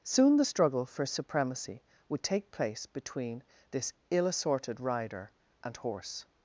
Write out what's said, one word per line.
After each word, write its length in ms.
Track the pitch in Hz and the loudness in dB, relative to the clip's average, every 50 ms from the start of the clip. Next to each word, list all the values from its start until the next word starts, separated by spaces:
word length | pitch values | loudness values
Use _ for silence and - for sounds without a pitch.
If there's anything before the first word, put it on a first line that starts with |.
| _ | _
Soon 340 | - - 254 262 285 294 | 0 4 6 8 8 8
the 80 | 285 | 6
struggle 440 | 285 - - - 170 147 131 123 127 | 4 4 4 4 4 4 4 0 -2
for 180 | - - - 120 | -2 -4 -4 -4
supremacy 760 | - - - 139 - - 151 135 127 131 - - - 98 117 _ _ _ _ _ _ | -2 -2 -6 -6 -2 0 0 0 0 -2 -6 -10 -10 -12 -14 _ _ _ _ _ _
would 140 | 151 139 | -6 -4
take 280 | - - 190 202 196 _ | -2 -2 -2 -2 -4 _
place 360 | - - 143 110 107 - - | -4 -4 -4 -4 -4 -8 -14
between 560 | _ _ 139 - - - 139 127 117 117 123 - _ - - _ _ | _ _ -10 -10 -8 -6 -6 -6 -6 -6 -8 -12 _ -20 -20 _ _
this 240 | - 135 - - - _ _ _ | -6 -4 -4 -6 -10 _ _ _
ill 160 | 175 180 175 | 0 2 2
assorted 540 | 185 170 - - 160 139 131 - - 113 - | 2 0 -2 0 0 0 0 0 -6 -8 -4
rider 520 | 123 131 123 120 113 110 107 95 95 110 _ _ _ _ _ _ - | -2 -2 -2 -2 -4 -4 -8 -10 -10 -12 _ _ _ _ _ _ -10
and 120 | 123 113 | -10 -10
horse. 480 | - - 120 104 92 - - - - - _ _ _ | -6 -6 -6 -6 -6 -10 -12 -12 -12 -14 _ _ _